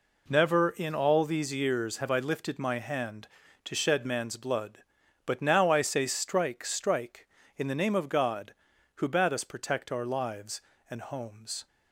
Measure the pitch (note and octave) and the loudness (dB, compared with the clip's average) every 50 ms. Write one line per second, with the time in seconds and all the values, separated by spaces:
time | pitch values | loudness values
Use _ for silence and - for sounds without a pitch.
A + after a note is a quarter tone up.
0 | _ _ _ _ _ - C3+ D3 E3 D#3+ E3+ E3+ E3+ E3+ - - F3 D#3 D#3 D3 | _ _ _ _ _ 2 4 4 4 6 6 4 4 2 0 -4 -6 -4 -2 2
1 | C#3 C#3+ D3+ D#3 D#3+ D3 E3 D#3 D3+ C3+ C#3 C3+ C#3 C3+ B2+ A#2+ A2+ A2 - - | 4 6 6 4 4 2 -2 -2 -2 -4 -2 -2 0 0 2 0 0 -4 -4 -6
2 | C3+ C3 C3 B2+ B2+ D3 D#3+ - - D#3+ C#3 - C3+ B2+ B2 A#2+ A2 A#2 D3 C3+ | -2 0 0 0 0 -2 -4 -4 -4 -8 -6 -4 -4 -2 -2 -4 -4 -6 -6 -4
3 | A#2+ A2 G#2+ G#2+ G#2+ - _ - _ - _ _ _ - A#2+ - - E3 D3+ C#3 | -6 -6 -8 -14 -18 -20 _ -20 _ -20 _ _ _ -8 -4 -2 2 2 2 2
4 | B2 B2+ B2 A#2+ A#2 A2+ A2 A2+ A#2+ C3 B2+ A2 G#2+ G#2 - - _ _ _ _ | 0 -2 -2 -2 -2 -4 -8 -10 -4 -2 -2 -2 -2 -6 -16 -20 _ _ _ _
5 | _ _ _ _ _ - B2+ - D3 D3 D#3+ G3 F#3+ E3+ D#3 D3+ C#3 - - C#3+ | _ _ _ _ _ -4 -2 0 4 4 6 6 6 6 6 4 4 2 0 0
6 | C3+ B2 - - - - - F#3 F3 C#3 A#2 _ - - - - - G3+ F3+ C3 | 0 0 -2 -4 -4 0 0 0 0 0 -4 _ -8 -6 -6 -2 0 0 0 0
7 | A#2+ - - - - _ _ _ _ _ _ - C#3 C#3 C3+ D3 F#3 A3 G#3 F#3+ | -2 -8 -16 -20 -20 _ _ _ _ _ _ -4 -2 -2 0 0 0 2 2 0
8 | D#3 C3+ - D3 C3 A#2+ A2 G#2 G2 - - _ _ _ _ _ _ _ _ - | 0 2 2 2 2 2 0 -4 -10 -14 -20 _ _ _ _ _ _ _ _ -4
9 | D#3 C3+ C#3 F3 F#3 E3+ C#3 A#2+ - _ - A#2 - - C#3+ C3 - - C3+ A#2+ | -2 0 2 2 2 2 0 -2 -6 _ -12 -12 -2 -2 -2 -2 -2 -6 -4 -4
10 | A#2+ A#2+ C3 C3+ B2+ A#2 G#2+ G#2 G#2 G#2+ - - _ _ _ _ _ _ B2 A#2 | -2 -2 -2 -2 -2 -4 -6 -8 -10 -12 -12 -12 _ _ _ _ _ _ -12 -12
11 | - - C#3 C3+ A#2 A2 G#2 G#2+ A2 - - - - _ _ _ _ _ | -10 -10 -8 -10 -10 -10 -14 -16 -12 -10 -10 -10 -10 _ _ _ _ _